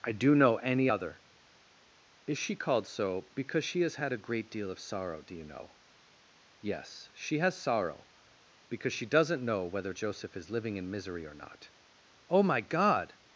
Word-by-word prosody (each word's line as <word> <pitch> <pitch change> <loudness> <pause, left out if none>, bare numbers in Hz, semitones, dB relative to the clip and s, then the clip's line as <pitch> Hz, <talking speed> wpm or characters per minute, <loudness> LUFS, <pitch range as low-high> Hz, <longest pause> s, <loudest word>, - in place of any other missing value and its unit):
"I 115 - -1
do 130 +7 +6
know 135 -5 +8
any 130 +1 +3
other." 105 -7 0 1.0
"Is - - -2
she - - -2
called - - +1
so 95 0 -3
because 135 +3 -1
she 180 - 0
has 165 -4 +1
had 140 -2 -2
a - - -1
great 115 +2 -5
deal 105 -3 -6
of 95 - -10
sorrow? 90 -6 -6
Do 90 +6 -15
you 80 -2 -12
know?" 75 - -15 0.9
"Yes, - - -7
she 150 - -2
has 185 +2 +3
sorrow, 120 -12 -1 0.6
because - - -3
she - - -3
doesn't 155 -3 +4
know 105 -6 0
whether 95 +2 -5
Joseph 105 +2 -6
is - - -12
living 115 -3 -3
in 95 0 -7
misery 95 -5 -7
or 75 -1 -14
not." 75 - -17 0.6
"Oh, 190 +4 +7
my 190 - +4
God! 195 +5 +3
115 Hz, 180 wpm, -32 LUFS, 95-145 Hz, 1.0 s, know